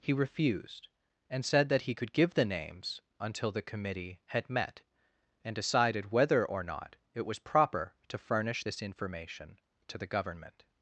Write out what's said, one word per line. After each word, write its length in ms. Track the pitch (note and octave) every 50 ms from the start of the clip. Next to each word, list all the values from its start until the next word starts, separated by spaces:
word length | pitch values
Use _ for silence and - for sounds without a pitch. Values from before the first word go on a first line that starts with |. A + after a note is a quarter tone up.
He 120 | - - C#3
refused, 720 | C3+ C#3 C3+ _ - D#3+ C3+ G2+ F2 - - - - - _ _ _ _ _ _ _ _ _
and 160 | C3 C3 B2+
said 240 | - - C#3+ C#3+ C#3
that 140 | C#3+ C3 -
he 100 | - B2
could 180 | - B2 -
give 220 | - D3 E3 F3 -
the 100 | D#3 B2
names 580 | G2+ F#2+ E2+ D2+ E2 E2 F#2 F#2+ - - - _ _ _ _
until 320 | G2+ A2 G#2+ - - A2
the 100 | G2 G#2+
committee 580 | - - - G#2 G2+ G2+ F#2+ F#2 F2+ F2+ F2+ _ _
had 220 | - - A#2+ - -
met 320 | B2+ B2 G2 - - - _ _ _ _ _ _ _ _ _ _ _ _ _
and 120 | A2+ G#2+
decided 560 | G#2+ G2+ - - B2+ A#2+ A#2 A2 G#2+ F#2+ G2
whether 340 | G#2+ A#2 C#3 D3+ D#3+ B2 G#2
or 180 | - F#2+ F#2+ F2+
not 320 | F2 D#2 - - - - _ _ _ _
it 120 | A#2+ A2+
was 140 | - G#2+ -
proper 540 | _ - - D3+ D#3 - - D#2+ D#2+ - _ _ _
to 100 | _ -
furnish 460 | A2 - - A#2 A2 G#2+ A#2 A#2+ -
this 200 | - G#2+ - -
information 800 | A2 G2+ F#2+ - G2+ F#2 F2+ E2 E2 D#2+ - - D2+ E2 F#2 _ _ _ _ _ _ -
to 100 | - F#2+
the 80 | G2
Government. 580 | F#2 - G2+ F2+ F2 E2+ E2+ D#2+ D#2 _ _ _ _ _ _